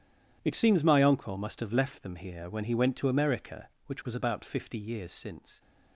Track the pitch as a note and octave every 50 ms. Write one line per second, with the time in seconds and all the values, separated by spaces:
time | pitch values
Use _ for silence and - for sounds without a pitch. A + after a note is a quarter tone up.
0 | _ _ _ _ _ _ _ _ _ D#3+ - - - A3+ G#3 E3+ C#3+ E3 D3 C#3
1 | C#3 C#3+ C#3 C3+ - A2 F#2+ F#2+ G2+ G#2+ - - A#2+ G2+ A2 B2+ C3+ C3 - -
2 | - G2+ F2+ E2+ F2+ F#2 F2 E2+ E2+ F2+ G2+ A2 G2+ A2 A#2 A2+ B2 C3 B2+ -
3 | - C3+ B2+ C#3 D3 D3+ B2+ - - - - - - _ _ _ _ - C#3 -
4 | - B2+ A2+ A#2+ B2+ A#2+ G#2+ - - - - A#2+ - - - A2 G2+ G#2+ A#2 G#2+
5 | F#2 F2 - - - G#2+ F2 D2+ _ - - _ _ _ _ _ _ _ _